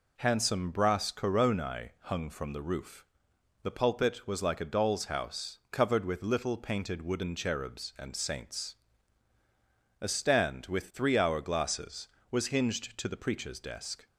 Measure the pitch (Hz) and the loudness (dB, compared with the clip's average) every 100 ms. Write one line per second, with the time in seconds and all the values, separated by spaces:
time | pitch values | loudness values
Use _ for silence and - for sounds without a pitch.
0 | _ - 123 113 - 98 90 90 104 104 | _ 0 2 4 2 0 0 4 6 6
1 | - - 101 101 123 98 69 62 58 _ | 0 -2 2 4 4 4 -2 -6 -10 _
2 | - 90 76 - 76 71 76 90 - - | -4 -4 -4 -6 -6 -6 -2 -4 -4 -20
3 | _ _ _ _ _ _ 98 - 123 110 | _ _ _ _ _ _ -8 2 2 4
4 | 123 - - 95 92 80 80 107 107 101 | 2 2 -6 0 0 0 -2 2 2 0
5 | - 71 60 - - - _ - 113 117 | -2 -4 -4 -8 -10 -14 _ 0 4 4
6 | 95 90 101 120 127 117 - 104 95 87 | 2 -2 0 0 0 -4 -2 -4 -2 -6
7 | 80 92 90 82 92 73 65 62 - - | -2 -2 -2 -2 -2 -2 -4 -8 -12 -10
8 | 67 65 - 69 57 - - - _ _ | -10 -6 -4 -4 -6 -8 -8 -12 _ _
9 | _ _ _ _ _ _ _ _ _ _ | _ _ _ _ _ _ _ _ _ _
10 | 101 - - 131 80 65 64 92 - - | -4 0 4 4 4 -2 -2 -2 -2 -2
11 | 135 120 85 78 73 82 73 - - - | 4 6 4 2 0 0 0 -2 -6 -12
12 | - _ _ 123 120 139 123 104 - - | -14 _ _ -2 0 2 2 0 -8 -8
13 | 104 92 - 104 69 64 65 55 - - | -6 -4 -4 -4 -6 -10 -10 -10 -10 -12
14 | - | -14